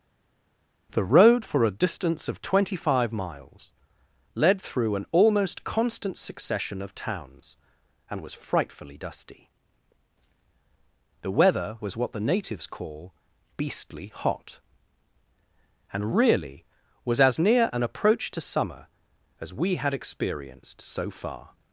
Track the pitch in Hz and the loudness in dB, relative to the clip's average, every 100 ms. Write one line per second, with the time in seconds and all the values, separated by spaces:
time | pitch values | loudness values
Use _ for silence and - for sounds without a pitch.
0 | _ _ _ _ _ _ _ _ _ - | _ _ _ _ _ _ _ _ _ -2
1 | 92 143 220 240 - 139 113 98 175 - | 6 8 10 8 2 2 2 2 -2 0
2 | 170 165 - 92 - 196 196 180 160 131 | -2 -2 -4 -6 2 2 2 0 0 2
3 | 117 107 92 71 67 - - _ _ _ | 2 -2 -6 -8 -16 -20 -20 _ _ _
4 | _ _ _ 113 156 196 - 131 113 101 | _ _ _ 2 2 2 -2 -2 0 0
5 | - 170 220 208 190 - - - 240 - | 0 4 6 4 -2 -4 -4 -2 -2 -2
6 | - - - - - 104 - 95 98 - | -6 -4 -6 -6 -4 -4 -4 -6 -8 -8
7 | - 95 67 65 - - _ _ _ _ | -6 -6 -8 -18 -20 -20 _ _ _ _
8 | _ 101 78 - - 170 - - 71 73 | _ -8 -8 -12 -2 0 0 -8 -16 -10
9 | 90 - - - _ _ _ _ _ _ | -12 -12 -16 -20 _ _ _ _ _ _
10 | _ _ _ _ _ _ _ _ _ _ | _ _ _ _ _ _ _ _ _ _
11 | _ _ 98 104 185 117 90 110 104 110 | _ _ -4 4 4 4 -4 -6 -6 -4
12 | 117 107 110 196 - 92 - - 82 76 | -4 -2 0 0 -2 -8 -8 -8 -10 -10
13 | 90 _ _ _ _ - 147 - - 78 | -14 _ _ _ _ -6 -6 -4 -8 -10
14 | 104 - 139 - - - _ _ _ _ | -12 -2 -2 -2 -10 -20 _ _ _ _
15 | _ _ _ _ _ _ _ _ _ 104 | _ _ _ _ _ _ _ _ _ -4
16 | 107 180 254 120 71 69 _ _ _ _ | 0 4 4 4 -2 -14 _ _ _ _
17 | - 117 135 120 185 247 233 123 120 - | -2 4 4 6 4 4 2 0 -4 2
18 | 214 226 - - - - 101 67 - _ | 2 2 -2 -4 -2 0 -2 -6 -18 _
19 | _ _ _ _ 82 92 185 160 139 135 | _ _ _ _ -10 -4 -2 0 -2 -2
20 | - - 104 76 69 64 - - - - | -6 -4 -4 -4 -8 -14 -18 -14 -8 -6
21 | 92 - 80 64 62 _ _ | -6 -6 -10 -10 -16 _ _